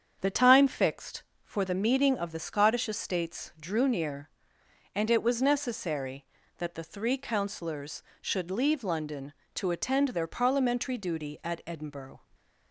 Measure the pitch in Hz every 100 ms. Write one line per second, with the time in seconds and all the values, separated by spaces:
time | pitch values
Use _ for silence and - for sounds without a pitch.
0 | _ _ 196 - 247 262 277 - 180 -
1 | - - _ _ _ 214 185 185 220 254
2 | 277 262 170 160 - 208 208 233 - 208
3 | - 175 170 - - - 151 214 269 214
4 | 156 139 147 _ _ _ _ _ _ 196
5 | 214 233 220 233 262 285 - 226 175 147
6 | 135 135 _ _ _ _ 170 - 160 202
7 | 226 262 - 214 202 - 165 151 143 -
8 | _ _ - 190 170 196 285 302 202 160
9 | 151 143 139 _ _ - 185 170 - 269
10 | 277 185 165 - 247 277 254 240 - 247
11 | 185 165 147 147 170 170 - 160 151 139
12 | 135 135 _ _ _ _ _